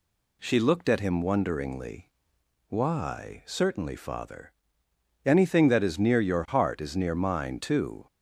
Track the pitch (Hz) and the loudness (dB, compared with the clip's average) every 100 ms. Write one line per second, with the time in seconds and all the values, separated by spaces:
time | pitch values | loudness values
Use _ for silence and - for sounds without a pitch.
0 | _ _ _ _ - 123 120 175 131 107 | _ _ _ _ 0 2 4 2 0 0
1 | 101 90 87 101 92 76 69 65 62 53 | 2 0 0 0 0 -2 -4 -8 -10 -12
2 | _ _ _ _ _ _ _ 101 139 165 | _ _ _ _ _ _ _ -2 -2 -2
3 | 76 58 52 - - - 185 107 76 64 | -6 -8 -12 -16 -14 -2 -2 -2 -8 -8
4 | - 60 57 50 - _ _ _ _ _ | -8 -8 -10 -16 -20 _ _ _ _ _
5 | _ _ 135 165 180 170 147 117 98 82 | _ _ 2 4 4 6 6 4 2 2
6 | 110 120 98 87 82 135 80 - 76 90 | 2 2 2 -2 0 0 0 -2 -6 -2
7 | 90 82 95 85 65 64 - 147 69 53 | -2 0 -2 -2 -4 -8 -2 -2 -2 -8
8 | - _ | -18 _